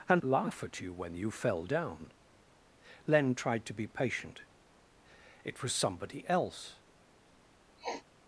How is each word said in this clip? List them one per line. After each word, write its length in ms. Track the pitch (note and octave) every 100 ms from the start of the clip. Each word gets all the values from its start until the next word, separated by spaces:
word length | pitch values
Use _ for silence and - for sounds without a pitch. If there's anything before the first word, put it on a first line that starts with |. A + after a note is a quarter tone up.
| -
"And 140 | F3+
laugh 400 | C3 C3+ A3+ -
at 180 | G#2 -
you 140 | F#2
when 220 | F2 F2 E2+
you 160 | G#2+
fell 340 | - C3 F2+ E2+
down." 460 | D3+ D3 E2 D#2+ - - - - - - - - - -
Len 260 | D3+ C3+
tried 320 | B2 C3+ A#2 -
to 80 |
be 140 | G#2+ G#2+
patient. 560 | - B2+ - D#2+ - - - - - - - - - - -
"It 180 | - -
was 140 | B2
somebody 540 | - A#2+ F2+ F#2+ - -
else." 560 | F3+ G#2+ - - - - - - - _ - - - - - - - - -